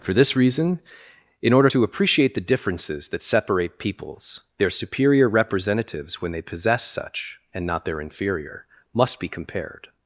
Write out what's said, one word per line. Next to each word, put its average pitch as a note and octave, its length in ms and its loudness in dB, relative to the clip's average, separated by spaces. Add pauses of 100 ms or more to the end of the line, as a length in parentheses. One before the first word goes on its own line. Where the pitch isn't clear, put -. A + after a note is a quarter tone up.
For F#2+ 140 -4
this C3 200 4
reason, C#3+ 460 2 (600)
in A2+ 100 4
order C3+ 160 6
to C3 180 4
appreciate C#3+ 520 2
the - 60 -4
differences F2 680 -4
that - 140 -6
separate F#2 560 0
peoples, - 600 -8 (180)
their F#2+ 100 4
superior C3+ 580 2
representatives G2+ 920 -2
when E2+ 100 -4
they E2 100 -6
possess G#2+ 440 -2
such - 540 -8 (140)
and F2 120 -6
not E2+ 200 -2
their D#2+ 140 -4
inferior D2+ 640 -6 (280)
must - 260 2
be F2+ 80 -6
compared. - 600 -8 (180)